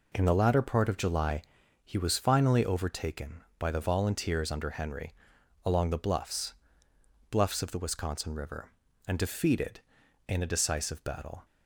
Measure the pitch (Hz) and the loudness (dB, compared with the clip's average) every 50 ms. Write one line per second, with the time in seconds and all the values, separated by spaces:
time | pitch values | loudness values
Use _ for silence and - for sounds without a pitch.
0 | _ _ - - 92 90 87 92 107 117 120 139 127 - - 113 107 101 95 - | _ _ 0 2 4 6 6 6 6 6 4 4 0 2 2 2 2 2 0 0
1 | - 92 85 80 78 76 76 76 - _ _ _ _ _ _ _ _ - - 101 | 0 0 2 2 2 0 -2 -4 -6 _ _ _ _ _ _ _ _ -6 -4 -2
2 | 90 85 - - - 127 131 139 139 131 127 120 - - 92 90 92 90 - - | 0 0 -2 0 2 4 4 6 6 6 4 4 4 2 0 0 -2 -4 -4 -4
3 | - 80 - - 76 71 80 82 - _ _ _ 82 82 80 80 78 90 87 95 | -6 -6 -6 -6 -12 -12 -12 -16 -20 _ _ _ -4 -2 -2 0 0 0 0 2
4 | 101 104 101 - - 95 82 80 78 - 76 76 76 73 - - 78 76 71 71 | 2 0 0 -2 -2 -2 0 0 0 -2 -4 -4 -4 -6 -4 -4 -6 -6 -6 -8
5 | 76 - _ _ - _ _ _ _ _ _ _ _ 95 90 87 87 85 85 82 | -10 -12 _ _ -20 _ _ _ _ _ _ _ _ 0 2 2 2 2 0 -2
6 | - 101 90 64 - - - - - - - _ _ _ _ _ _ _ _ _ | 0 0 -2 -2 -2 -6 -8 -8 -8 -8 -12 _ _ _ _ _ _ _ _ _
7 | _ _ _ _ _ _ - 107 101 95 - - 101 87 - 87 90 82 - - | _ _ _ _ _ _ 2 2 2 2 2 -4 -4 -4 -4 -6 -4 -4 -4 -4
8 | - 80 76 - - 80 78 76 73 - - - - - _ _ _ _ _ _ | -4 -4 -4 -4 -6 -6 -4 -6 -6 -6 -8 -12 -12 -14 _ _ _ _ _ _
9 | _ - 95 90 95 - - - - 165 131 - - - - - _ _ _ _ | _ -4 0 0 0 -2 -2 0 2 2 2 2 0 -6 -6 -16 _ _ _ _
10 | _ _ _ _ _ - 98 90 87 82 87 82 - - 80 76 - - 80 - | _ _ _ _ _ -2 -2 -2 0 0 0 0 0 0 0 -2 -2 -6 -8 -6
11 | _ 73 - - 73 76 85 - - _ _ _ _ | _ -8 -8 -8 -10 -14 -14 -16 -18 _ _ _ _